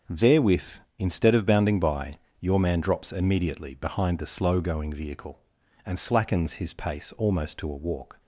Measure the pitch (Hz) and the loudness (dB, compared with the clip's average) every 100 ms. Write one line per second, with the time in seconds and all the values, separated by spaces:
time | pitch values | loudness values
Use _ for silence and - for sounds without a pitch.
0 | - 82 117 156 113 87 - - _ - | -10 2 6 6 6 2 0 -20 _ -4
1 | 92 - 113 113 101 104 104 101 82 71 | -4 2 4 4 4 4 4 2 2 0
2 | 69 71 _ _ 90 98 92 87 82 - | -8 -12 _ _ 0 2 4 2 2 0
3 | - 92 92 95 87 67 73 67 73 - | -2 -2 0 2 0 -4 -12 -8 -6 -2
4 | 92 85 78 - 90 90 85 80 76 73 | 0 -2 -4 -2 0 0 0 -4 -4 -6
5 | 76 73 76 - _ _ _ _ - 90 | -8 -10 -14 -18 _ _ _ _ -8 -6
6 | - 117 104 92 82 - 85 - 82 73 | 0 0 2 0 0 -4 -8 -6 -8 -6
7 | - - 107 90 76 - 78 71 82 73 | -10 -2 0 0 -2 -6 -8 -6 -6 -6
8 | - - | -10 -20